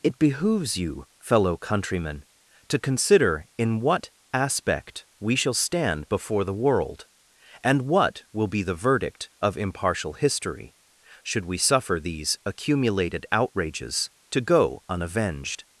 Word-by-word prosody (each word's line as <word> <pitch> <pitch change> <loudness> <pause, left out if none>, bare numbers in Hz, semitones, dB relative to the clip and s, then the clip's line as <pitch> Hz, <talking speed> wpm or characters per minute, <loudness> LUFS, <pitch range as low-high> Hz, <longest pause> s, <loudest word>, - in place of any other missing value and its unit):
It 155 - +1
behooves 155 - +2
you, 85 -3 -6
fellow 95 -7 +3
countrymen, 85 -8 -4 0.4
to - - +2
consider 130 - +4
in 115 -1 +1
what - - +1 0.2
aspect - - -1
we 110 +4 0
shall 130 0 +2
stand 100 - +1
before 105 -2 -1
the 95 0 -5
world, 135 +7 0 0.6
and 135 +2 +4
what 170 +10 +2
will 110 0 0
be 100 +1 -2
the 95 0 -2
verdict 125 +8 0
of 105 -2 +1
impartial 100 -3 -2
history, - - -2 0.5
should - - -3
we 90 +1 -4
suffer 130 -4 +4
these 80 -1 -2
accumulated 115 - 0
outrages 80 - 0 0.2
to - - +1
go - - +3
unavenged. 85 -4 -4
105 Hz, 130 wpm, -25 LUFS, 90-130 Hz, 0.6 s, consider